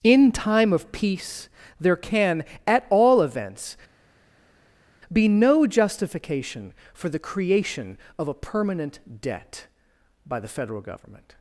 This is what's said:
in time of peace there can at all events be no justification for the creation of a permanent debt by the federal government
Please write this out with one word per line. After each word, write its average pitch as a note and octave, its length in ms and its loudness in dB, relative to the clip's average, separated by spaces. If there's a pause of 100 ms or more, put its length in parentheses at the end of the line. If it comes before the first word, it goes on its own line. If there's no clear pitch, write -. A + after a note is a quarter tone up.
in B3+ 280 8
time G#3+ 420 2
of - 180 -2
peace - 580 -6 (300)
there F3 160 2
can F3+ 480 -2 (240)
at A#3+ 220 2
all A#3 320 6
events A#2 540 -6 (1400)
be G#3+ 140 4
no B3 400 4
justification D#3+ 1040 -4 (200)
for - 160 -8
the D3+ 100 -6
creation F3 800 -4 (200)
of D#3 100 -6
a C#3+ 60 -6
permanent F#3 680 -6 (220)
debt - 460 -10 (580)
by B2 140 -8
the G#2+ 80 -12
federal A2 340 -10
government - 600 -18